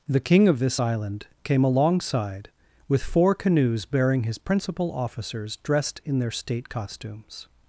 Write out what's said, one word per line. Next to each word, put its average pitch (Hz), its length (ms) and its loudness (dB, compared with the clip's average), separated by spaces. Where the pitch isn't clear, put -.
The 135 120 0
king 190 280 6
of 147 120 4
this 131 220 0
island 107 480 -4
came 135 200 2
alongside, 131 840 0
with 139 160 0
four 185 340 4
canoes 131 500 2
bearing 131 380 0
his 113 140 -4
principal 185 540 -2
officers 113 680 -8
dressed - 480 -2
in 139 140 -2
their 120 120 -2
state - 380 -8
costumes. - 800 -12